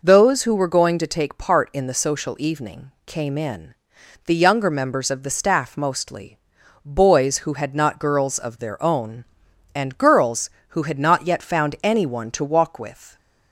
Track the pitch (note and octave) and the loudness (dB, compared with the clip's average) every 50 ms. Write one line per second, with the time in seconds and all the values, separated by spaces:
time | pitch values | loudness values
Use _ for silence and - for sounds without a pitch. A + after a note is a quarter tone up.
0 | - E3+ F#3+ G3+ G#3+ B3+ C#4 B3+ - A#3 A3 G3 F#3 E3+ E3 F3 E3+ E3+ E3+ E3+ | 6 8 8 8 8 6 4 2 0 -2 0 0 0 2 4 4 4 4 2 -2
1 | E3 D3+ - E3+ D3 C3+ - - - - F3+ D#3 - - - C#3+ C3 B2+ B2+ - | -4 -4 -2 -4 -4 -4 -6 -10 0 2 2 2 2 0 -6 -8 -6 -4 -4 -4
2 | - D#3 D3+ - - C3+ A2+ - C#3 D#3 D#3+ C#3+ B2 G2+ F2 - C3 C3+ _ _ | -2 -2 -4 -4 -6 -10 -8 -6 -6 -6 -6 -6 -10 -14 -14 -16 -20 -20 _ _
3 | _ - - E3 D3+ C#3+ C#3 D3 D#3 C#3+ A2 E2+ - C3+ _ _ _ _ _ _ | _ -12 -8 -6 -6 -4 -4 -4 -6 -6 -8 -10 -14 -20 _ _ _ _ _ _
4 | - - - _ _ - E3+ E3 E3+ F3+ G#3 A#3 G#3 F3+ D3+ C#3 C3 C3 B2+ C3+ | -20 -20 -20 _ _ -2 0 4 4 4 4 4 0 -2 -2 -2 -4 -4 -6 -6
5 | B2+ - C#3 C3 C3+ C#3+ - - - G3+ F#3 D#3 B2 - - D3+ C#3+ C#3 C3 - | -4 -4 -6 -6 -6 -8 -8 -4 0 0 0 0 -2 -4 -8 -6 -6 -4 -4 -6
6 | - - C#3 G2 G2 - _ _ _ _ _ _ _ _ _ _ _ C#3+ C#3+ D#3+ | -10 -10 -14 -16 -16 -18 _ _ _ _ _ _ _ _ _ _ _ -6 2 4
7 | F#3+ G3 F3 C#3 C3 C3+ C3+ - - D#3 C#3+ C3 D3+ C3+ C3+ D3 D3+ D3+ - - | 6 6 6 6 4 0 -2 -4 -6 -6 -6 -4 -6 -4 -2 0 0 0 0 -2
8 | - D3 C#3+ C#3+ C3+ C3+ - - - A#2+ A2+ - A#2+ A2 G2+ - - E3 E3 C3 | -4 -2 0 0 0 -2 -4 -6 -8 -10 -10 -8 -10 -10 -8 -2 -2 -2 0 -2
9 | A2+ A2 A2+ A#2+ A#2 _ _ _ _ _ _ _ _ _ _ C#3+ C#3 C3+ C3 _ | -4 -8 -12 -16 -18 _ _ _ _ _ _ _ _ _ _ -6 -6 -6 -4 _
10 | C4+ D4 D4+ G#3+ C3+ A#2 A#2 - - - _ _ _ _ - E3 D3 D#3+ D#3 C#3 | 4 4 6 6 4 0 -2 -6 -10 -10 _ _ _ _ -8 -6 -6 -4 -4 -2
11 | C#3+ D#3+ F3 - - F3 E3+ - - - F3 D#3+ D3+ D3 C#3+ _ - G#3 A3 A3+ | 2 2 2 2 2 -2 -4 -4 -2 -4 -2 0 0 -2 -4 _ -2 0 0 0
12 | F#3 C3+ A#2+ A#2 A2+ A2+ - - D3 C#3+ D#3 E3 E3 D#3 - - A2+ G#2 - _ | 0 -2 -4 -8 -8 -10 -6 -6 -4 0 2 2 2 0 -4 -14 -14 -14 -16 _
13 | - - _ _ _ _ _ _ _ _ | -20 -20 _ _ _ _ _ _ _ _